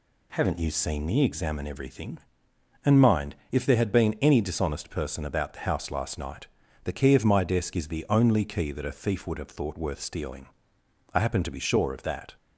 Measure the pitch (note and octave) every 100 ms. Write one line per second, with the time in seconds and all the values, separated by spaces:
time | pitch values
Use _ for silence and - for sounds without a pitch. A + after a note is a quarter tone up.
0 | _ _ _ - A#2 E2 E2 - - D2+
1 | D2+ A#2+ C3+ - D#2+ D2+ D2 C#2+ C2+ -
2 | E2 D#3+ _ _ _ _ _ _ C#3+ C#3
3 | C3 D#2+ C#2+ - _ C3 C3+ A#2 A2+ A#2+
4 | A2 G#2+ D3 C3+ F#2+ - F2 D2+ - -
5 | D2 - D2 D2+ D2 - - D#2 - C#2
6 | C2+ - C#2 C#2+ - _ _ _ - -
7 | C3+ C3+ G#2+ G2+ F2 F#2 - F#2 D#2 D#2+
8 | - G#2+ A#2+ G#2+ G2+ - D2+ C#2+ C#2+ -
9 | G#2+ F#2+ - D2+ C#2 - D2+ D#2 D#2 C#2
10 | - E2+ C#2 C2+ C2+ _ _ _ _ _
11 | _ - A2+ - E2 C#2+ - A2+ D2+ C2
12 | E2 C2+ - - _